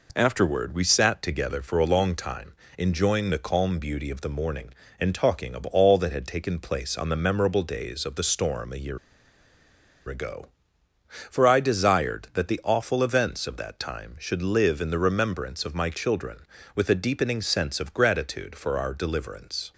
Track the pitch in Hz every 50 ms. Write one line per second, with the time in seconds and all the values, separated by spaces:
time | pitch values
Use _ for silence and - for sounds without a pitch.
0 | _ - - - 117 127 - - 101 78 73 64 62 - - 87 92 - - -
1 | 110 110 107 - - - 76 73 67 64 65 71 67 - 87 82 82 80 90 92
2 | 95 92 87 - - 71 62 57 55 - _ _ - - - - 90 92 85 80
3 | 98 101 107 107 104 98 85 76 - - 87 90 95 95 90 80 73 73 73 71
4 | 73 69 67 69 - 78 71 73 78 82 76 65 - - - _ - - - -
5 | 87 95 92 - - 131 98 - - 62 62 62 - - - 95 95 98 98 92
6 | 90 78 71 69 65 - - 87 - 98 90 76 - - - 69 69 - - -
7 | - 80 80 78 85 95 98 101 101 98 92 101 87 76 - 58 62 60 62 -
8 | - 67 67 87 92 - - - 98 80 65 60 57 60 65 69 69 69 67 62
9 | _ _ _ _ _ _ _ _ _ _ _ _ _ _ _ _ _ _ _ _
10 | _ - 67 65 71 55 50 50 - _ _ _ _ _ _ _ _ _ _ _
11 | _ _ - - - - - - 131 123 127 135 135 135 117 95 92 101 95 87
12 | 73 62 55 55 - - _ - 87 - 113 - - - 113 113 113 - 131 127
13 | 127 120 120 127 120 87 - - - 65 62 55 55 55 - _ - - 62 55
14 | 55 55 60 - - - 95 87 90 95 104 113 107 87 78 73 87 80 85 85
15 | 90 92 95 104 113 110 90 73 64 65 67 - - - 73 85 85 82 78 -
16 | - 123 113 85 - 62 60 - - _ - - - - _ - 101 - 104 92
17 | 90 120 135 - 135 120 120 113 104 - - - 82 73 - - - - _ -
18 | 123 117 95 78 69 - - - 50 50 - - - 73 69 65 67 67 67 71
19 | 90 80 80 76 - - 50 - - - - - - - _